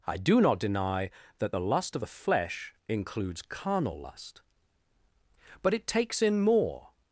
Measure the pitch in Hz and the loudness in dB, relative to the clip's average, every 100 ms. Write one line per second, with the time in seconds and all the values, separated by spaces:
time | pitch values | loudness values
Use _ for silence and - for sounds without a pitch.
0 | - 85 95 240 180 95 104 101 95 95 | -6 -2 4 6 6 4 0 0 0 -2
1 | 95 - - _ 107 95 92 151 - 135 | -4 -8 -20 _ -4 -2 0 0 -2 -8
2 | 107 - - 165 87 - - _ - 110 | -8 -6 0 0 0 -6 -12 _ -6 -4
3 | 95 113 95 87 - - 196 196 123 73 | -4 -6 -6 -6 -12 -8 -2 0 -2 -4
4 | 71 - - - _ _ _ _ _ _ | -12 -14 -20 -20 _ _ _ _ _ _
5 | _ _ _ _ - - 190 220 - 226 | _ _ _ _ -20 -2 0 0 0 0
6 | 233 - 220 208 202 226 107 65 - _ | 0 2 2 4 4 4 2 -4 -16 _
7 | _ | _